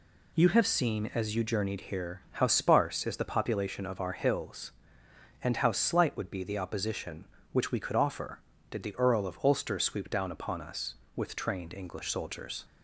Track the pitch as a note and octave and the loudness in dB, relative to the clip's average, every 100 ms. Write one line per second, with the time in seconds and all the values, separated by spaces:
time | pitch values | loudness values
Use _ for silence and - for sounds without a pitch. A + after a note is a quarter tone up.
0 | _ _ _ - E3+ G#3 G#3 - A#2+ A2 | _ _ _ 4 6 6 4 0 0 0
1 | A2 A#2+ G#2+ A2 A2+ A2 G2 G2 - F#2+ | 0 -2 0 0 2 2 2 -2 -4 -4
2 | F2 F2+ - - B2+ - - D3 E2+ - | -4 -8 -14 0 2 4 6 6 6 -2
3 | A#2 - - A2+ G#2+ G#2 G2 - F#2 F#2+ | -6 -4 -2 0 2 0 0 -4 -6 -4
4 | F#2 - C3 F#2+ D#2+ - - - - - | -4 0 0 0 -4 -12 -16 -18 -20 -20
5 | - - - - B2 A#2 B2+ G2+ - E3+ | -20 -20 -20 -4 0 2 2 2 2 4
6 | E3 - G2 G2 F#2 G2+ F#2 G#2 G#2 G#2+ | 2 0 -6 -4 -4 -4 -2 -2 -2 -4
7 | - D#2+ - - - C3 - A2+ - A2 | -8 -10 -14 -20 -2 -2 0 -4 0 2
8 | C#3+ - - - _ _ - G#2+ G#2 G2 | 2 0 -10 -10 _ _ -10 -6 -6 2
9 | B2+ A2+ G2 - C#3 C#3 - F#2+ - G#2 | 4 4 -2 2 2 2 0 -2 -2 -2
10 | F#2 G#2 F#2+ E2+ - F2 D#2 - - - | -2 -2 -2 -4 -4 -6 -6 -8 -10 -10
11 | - - G#2+ - - F#2+ E2+ G2 F2+ D#2+ | -10 -6 -4 -4 -4 -4 -6 -8 -8 -8
12 | - G2 D#2 - - - - _ | -4 -4 -4 -8 -8 -10 -12 _